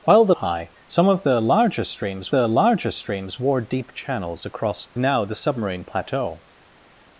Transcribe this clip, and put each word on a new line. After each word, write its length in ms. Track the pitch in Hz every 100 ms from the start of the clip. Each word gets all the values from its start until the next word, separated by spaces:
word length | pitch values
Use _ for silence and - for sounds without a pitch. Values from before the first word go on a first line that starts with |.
While 220 | - 214
the 100 | 208
high, 400 | 175 92 85 85 _ -
some 220 | - 190
of 140 | 190
the 180 | 143 123
larger 440 | 113 175 233 -
streams 500 | 98 - 101 95 92
the 180 | 135 117
larger 440 | 117 214 214 113
streams 500 | - - 98 95 -
wore 200 | 127 131
deep 320 | 113 131 120
channels 520 | - - 123 87 85 -
across 420 | - 110 - - 127
now 280 | 131 131
the 100 | 101
submarine 500 | 104 - 120 104 90
plateau. 580 | 90 95 - 135 110 82 _ _ _ _ _ _ _